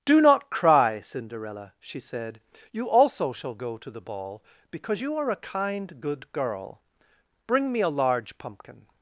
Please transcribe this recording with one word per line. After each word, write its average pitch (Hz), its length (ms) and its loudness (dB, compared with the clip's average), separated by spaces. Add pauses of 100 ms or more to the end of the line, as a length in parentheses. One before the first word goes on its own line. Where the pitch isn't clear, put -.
"Do 311 160 8
not 285 280 6
cry, 127 520 4
Cinderella," 107 760 -10
she - 200 -12
said; 113 400 -10 (320)
"you 233 180 -6
also 226 440 4
shall 127 200 -8
go 113 240 -8
to 127 140 -14
the 113 100 -12
ball, 98 420 -10 (260)
because - 320 -6
you 285 160 -4
are 294 140 -2
a 196 60 0
kind, 196 640 -6
good 147 320 -6
girl. 110 500 -6 (640)
Bring 269 260 0
me 240 80 -2
a 180 100 0
large 127 480 0
pumpkin." 107 500 -18 (140)